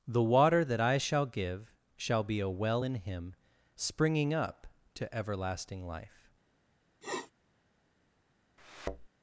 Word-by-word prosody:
The 120 -1 +3
water 150 +9 +7
that 120 -5 0
I 125 +4 +5
shall 145 +1 +2
give 100 -1 -6 0.2
shall 110 -2 +1
be 105 0 -2
a 100 -1 -1
well 110 +6 0
in 130 0 -2
him 90 -4 -9 0.4
springing 155 -1 +2
up 160 - -3 0.3
to - - -8
everlasting 95 -3 -5
life." 80 -2 -13
115 Hz, 110 wpm, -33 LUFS, 95-135 Hz, 0.4 s, water